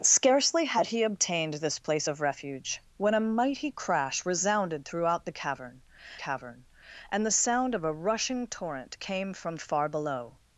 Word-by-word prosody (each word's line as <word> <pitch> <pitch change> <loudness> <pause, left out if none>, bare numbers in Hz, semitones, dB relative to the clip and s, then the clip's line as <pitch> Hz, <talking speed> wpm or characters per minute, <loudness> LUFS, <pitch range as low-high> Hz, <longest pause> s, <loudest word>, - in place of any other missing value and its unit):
Scarcely 280 +5 +7
had 235 -6 +2
he 230 +1 +1
obtained 175 -7 +1
this 150 -1 -2
place 155 0 -1
of 150 0 -4
refuge 140 -1 -3 0.2
when 210 +2 +2
a 215 - +5
mighty 245 +7 0
crash 155 - -1
resounded 180 -4 +1
throughout 170 0 -1
the 175 - -9
cavern 130 -3 -6 0.4
cavern 125 -3 -7 0.4
and 205 +2 0
the 220 - +1
sound 245 +4 +4
of 185 -7 -2
a 155 - 0
rushing 225 - -1
torrent 150 - -8
came 195 0 -4
from 170 -3 -7
far 150 -1 -1
below. 140 -5 -5
170 Hz, 160 wpm, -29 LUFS, 150-220 Hz, 0.4 s, Scarcely